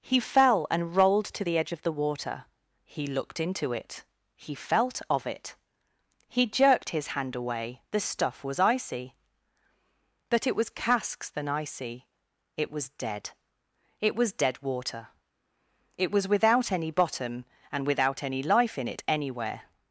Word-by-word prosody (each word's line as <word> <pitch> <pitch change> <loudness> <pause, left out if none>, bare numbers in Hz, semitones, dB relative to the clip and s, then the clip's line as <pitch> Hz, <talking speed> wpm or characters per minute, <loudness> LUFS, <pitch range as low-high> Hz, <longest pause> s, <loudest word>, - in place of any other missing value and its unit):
He 255 0 +3
fell 255 -3 +5
and 170 +1 -1
rolled 195 +2 +6
to 200 - -5
the 170 -3 +1
edge 160 - 0
of 170 -2 -6
the 170 - 0
water. 150 -1 -3 0.4
He 150 - -7
looked 135 +3 -4
into 165 -6 -2
it. 115 - -8 0.3
He 150 - -9
felt 245 - +1
of - - +1
it. - - -7 0.7
He 250 0 +3
jerked 265 +4 +5
his 155 -3 -3
hand 135 -2 -3
away. 120 0 -5
The 210 - +1
stuff 145 - -2
was 135 +3 -4
icy. 185 - +1 1.1
But 235 +2 +2
it - - +2
was 225 0 0
casks 240 0 0
than 145 -1 -5
icy. 130 -4 -5 0.5
It 150 - -2
was 150 -3 -4
dead. 110 -6 -6 0.7
It 215 0 +2
was 235 -3 +2
dead 130 -7 0
water. 125 -4 -5 0.9
It 185 -1 0
was 200 -1 +2
without 220 +3 +5
any 165 -4 -1
bottom, 125 -8 -1 0.3
and 145 -1 -3
without 135 -1 +2
any 135 -1 -2
life 230 - +3
in 130 -3 -3
it - - -6
anywhere. 130 -7 -2
155 Hz, 155 wpm, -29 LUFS, 130-210 Hz, 1.1 s, rolled